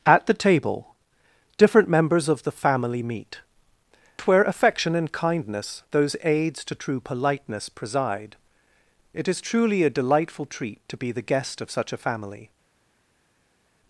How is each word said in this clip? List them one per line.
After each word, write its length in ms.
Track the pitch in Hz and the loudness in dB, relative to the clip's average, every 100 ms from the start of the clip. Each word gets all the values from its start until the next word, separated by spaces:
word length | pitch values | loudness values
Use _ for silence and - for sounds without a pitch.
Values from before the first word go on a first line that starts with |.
At 200 | - 170 | 6 6
the 80 | - | 4
table, 600 | 214 202 165 104 101 - _ _ _ _ _ _ - | 0 4 2 0 -6 -10 _ _ _ _ _ _ 4
different 280 | 208 226 180 | 6 6 4
members 400 | 160 156 170 147 | 2 4 2 2
of 160 | 143 | -2
the 80 | - | -2
family 520 | - 147 131 120 120 | 0 0 2 -2 -4
meet; 380 | 117 113 - - _ _ _ _ _ _ _ - | -6 -8 -10 -20 _ _ _ _ _ _ _ -4
where 220 | - 190 | 4 4
affection 520 | 208 - 233 - 170 | 4 2 2 2 -2
and 160 | 170 160 | -2 -4
kindness, 720 | - 165 170 107 104 - - _ | -4 -2 -2 -4 -8 -8 -14 _
those 240 | 151 147 - | 0 0 -2
aids 400 | 160 151 160 135 | 0 0 0 -6
to 100 | - | -12
true 260 | - - 131 | -10 -6 -6
politeness, 680 | - 127 143 143 - 107 - | -4 -2 0 -2 -6 -10 -10
preside, 680 | - 117 135 127 101 107 - _ _ _ _ _ _ _ | -12 -6 -4 -2 -6 -10 -20 _ _ _ _ _ _ _
it 140 | - 151 | -6 -4
is 140 | 175 | -4
truly 420 | - 233 233 202 | -2 0 2 2
a 60 | 151 | 2
delightful 560 | 131 127 151 165 - | 0 2 2 0 -8
treat 340 | 143 - 113 - - | -12 -8 -10 -10 -16
to 80 | |
be 160 | - 123 | -8 -6
the 100 | 117 | -6
guest 380 | 107 135 131 - | -2 -2 -2 -12
of 100 | 113 | -8
such 220 | - - | -6 -6
a 60 | 123 | -6
family. 540 | 139 113 101 104 107 _ _ _ _ _ _ _ _ _ _ _ _ _ | -6 -6 -8 -14 -18 _ _ _ _ _ _ _ _ _ _ _ _ _